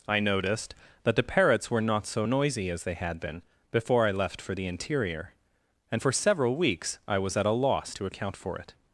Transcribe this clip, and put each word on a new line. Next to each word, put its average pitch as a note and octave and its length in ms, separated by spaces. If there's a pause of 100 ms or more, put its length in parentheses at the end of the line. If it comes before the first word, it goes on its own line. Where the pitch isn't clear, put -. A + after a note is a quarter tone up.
I G#2 120
noticed G2+ 560 (280)
that A#2+ 120
the B2+ 80
parrots D#3 480
were A#2 100
not G#2+ 240
so G#2+ 200
noisy A#2+ 460
as F2 140
they F2+ 120
had E2 240
been D#2+ 240 (280)
before A#2 360
I G#2 40
left F#2+ 300
for F#2+ 140
the F#2 120
interior, F#2 680 (580)
and A2+ 100
for C3+ 120
several C3+ 440
weeks D3 520
I G2+ 120
was F#2+ 160
at G2+ 100
a G#2 60
loss A#2 440
to F#2+ 120
account G2 300
for F2 220
it. - 160 (180)